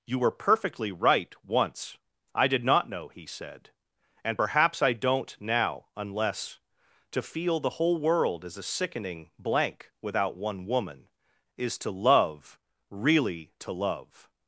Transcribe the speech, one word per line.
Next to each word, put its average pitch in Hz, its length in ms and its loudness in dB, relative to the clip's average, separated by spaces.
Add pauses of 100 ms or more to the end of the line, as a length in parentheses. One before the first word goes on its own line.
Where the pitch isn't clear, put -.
"You 123 140 -2
were 120 120 6
perfectly 175 600 0
right 101 420 2 (120)
once. 104 520 -2 (380)
I 127 120 4
did 127 180 0
not 131 240 4
know," 87 200 -8
he 82 180 -16
said; - 440 -14 (520)
"and 110 160 -4
perhaps 151 460 2
I 131 100 4
don't 127 480 0
now, 104 460 -2 (100)
unless 104 640 -4 (540)
to 127 100 -2
feel 165 380 -2
the 135 100 0
whole 170 280 0
world 143 460 2
is 90 120 -10
a 95 60 -10
sickening 92 760 -6
blank 113 520 -2 (120)
without 101 340 0
one 95 300 -4
woman 95 420 -4 (480)
is 123 220 -4
to 107 120 -6
love 95 680 2 (320)
really 101 680 0
to - 120 -8
love." 90 580 -6 (180)